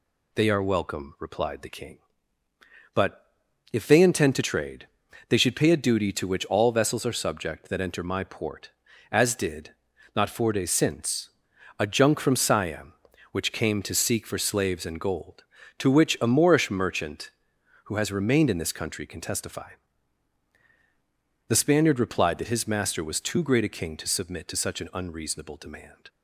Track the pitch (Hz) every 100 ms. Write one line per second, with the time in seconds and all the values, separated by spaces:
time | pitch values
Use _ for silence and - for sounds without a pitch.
0 | _ _ _ - 107 101 95 92 80 80
1 | 71 - 80 - 78 67 - - 80 76
2 | _ _ _ _ _ _ _ - _ -
3 | 98 - _ _ _ _ _ 113 - 151
4 | 185 - 143 131 - 87 71 65 - _
5 | _ - - 120 127 - 156 165 123 110
6 | 104 - 92 92 - 98 117 113 107 117
7 | 123 - 92 78 82 78 - 92 95 92
8 | 90 92 92 - 80 - - _ _ -
9 | _ 104 120 117 90 76 80 _ _ _
10 | - - 101 - 113 104 90 - 131 71
11 | - - - _ _ _ - - 104 104
12 | 135 151 - 127 - 113 90 69 73 _
13 | _ _ _ 101 - - 113 104 - 95
14 | - 117 - 98 - 101 95 90 87 80
15 | 101 87 - - _ _ - _ 135 139
16 | 156 - 117 131 175 147 - 95 92 -
17 | 78 73 - _ _ _ _ _ - 104
18 | 104 98 101 147 147 87 78 - 80 -
19 | 73 85 - - - - - - _ _
20 | _ _ _ _ _ _ _ _ _ _
21 | _ _ _ _ _ 113 - 147 160 127
22 | 107 - 90 - 113 117 - 107 98 -
23 | 78 78 - 175 151 123 104 - 85 78
24 | - - 85 85 - - 101 - 82 92
25 | 90 80 78 - 76 73 80 76 - _
26 | - _